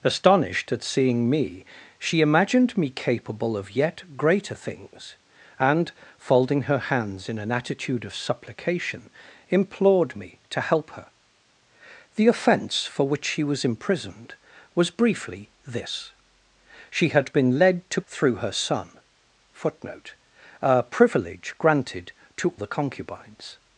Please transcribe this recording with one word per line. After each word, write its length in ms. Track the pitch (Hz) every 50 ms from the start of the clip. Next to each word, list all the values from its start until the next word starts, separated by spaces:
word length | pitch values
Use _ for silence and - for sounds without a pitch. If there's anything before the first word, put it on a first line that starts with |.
| -
Astonished 680 | 139 - - - 185 196 185 127 90 104 - - -
at 100 | 127 120
seeing 480 | - - - 147 131 131 120 120 120 120
me, 340 | 143 160 123 92 87 90 - - - - - - _ _
she 220 | - - - 160
imagined 540 | 156 151 151 165 185 - - 254 254 233 -
me 140 | 196 165 131
capable 640 | - - - 135 120 113 _ - 113 110 117 113 113
of 200 | 101 98 95 98
yet 280 | 120 143 170 170 - - 180 143
greater 380 | 127 143 156 185 208 202 - 107
things, 600 | - - 185 - - 98 - - - - - - _ _ _ _ _ - - _ -
and 320 | 131 135 147 165 170 - - - - - -
folding 460 | _ - - 135 123 131 127 147 143 113
her 160 | 98 143 127
hands 500 | - - 139 123 110 101 98 95 - -
in 80 | 117
an 140 | 110 104 107
attitude 520 | 120 123 - - 139 - - - 131 120 107
of 120 | 101 -
supplication, 960 | - - - - - - - 117 - - 175 180 175 - - - - - - _ - - - - - _ _
implored 680 | 180 190 196 190 - - 196 196 196 185 165 135 -
me 240 | 101 98 - - _ _ _
to 120 | - -
help 300 | - - 170 160 156 -
her. 180 | - - - - _ _ _ _ _ _ _ _ _ _ _ _ _ _ - - - - - _ _
The 100 | - 214
offence 600 | 233 220 - - 247 202 - - - - - -
for 220 | - - - 143
which 180 | 139 147 143 -
she 180 | - - - 151
was 200 | 143 143 135 -
imprisoned 720 | 131 113 - - - 196 139 101 98 - 110 117 - - _ _ _ - - - _ _
was 160 | 170 175 170
briefly 600 | _ - 233 233 190 - - - 92 101 104 _ _ _ _
this: 460 | 135 117 110 - - - - - - _ _ _ _ _ _ _ _ _ _ _ _ - - - _
She 200 | - - 180 143
had 220 | - 147 139 -
been 280 | - 151 131 127 127 143
led 280 | 180 190 185 175 _ _
to 100 | - 196 -
through 280 | _ - - 160 135 113
her 180 | 95 117 101 -
son, 480 | - - - 156 110 87 - _ - _ _ _ _ _ _ _ _ _ _
Footnote: 640 | _ - - 156 - _ - - - - _ - - _ _ _ _ _ - - - -
A 220 | - 135 127 123 120
privilege 720 | - - - 240 240 - 131 92 85 90 90 - - - _
granted 540 | - 160 156 143 127 - - 92 90 - _ _ _ _ _
to 180 | - - 90 -
the 120 | - 110
concubines. 880 | - - - 143 131 - - 92 - - - - - 107 - - - - _ _ _ _